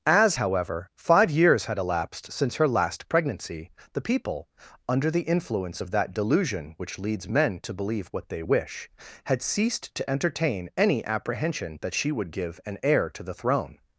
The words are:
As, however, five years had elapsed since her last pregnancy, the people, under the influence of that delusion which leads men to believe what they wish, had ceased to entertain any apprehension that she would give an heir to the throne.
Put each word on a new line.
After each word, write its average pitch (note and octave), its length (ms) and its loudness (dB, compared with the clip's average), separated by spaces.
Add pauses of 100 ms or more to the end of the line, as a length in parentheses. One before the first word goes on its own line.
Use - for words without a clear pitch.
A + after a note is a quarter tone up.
As, F#3+ 300 6
however, F#2 600 -2
five F3+ 340 6
years D#3 360 6
had G#2+ 120 -2
elapsed F2 540 -2
since B2+ 240 -2
her D#3 140 4
last F2+ 400 0
pregnancy, G2+ 640 -2 (220)
the C#3+ 60 0
people, G#2 460 -2 (400)
under C3+ 240 2
the E3+ 160 0
influence G#2 560 -2
of F#2 80 -6
that F#2+ 240 0
delusion G#2 640 0
which - 220 -10
leads G2 280 -4
men A2+ 340 0
to - 120 -10
believe G2+ 360 -4
what - 200 -8
they E2+ 140 -4
wish, G2+ 500 -2 (360)
had C3 140 0
ceased - 540 -4
to - 160 -4
entertain C3+ 680 0
any F3 280 2
apprehension A2 760 -4
that F#2 140 -4
she - 160 -2
would G2+ 220 -4
give F2 320 -4
an G2+ 180 -6
heir B2 280 2
to - 120 -14
the F2+ 120 -6
throne. A#2 440 -2 (200)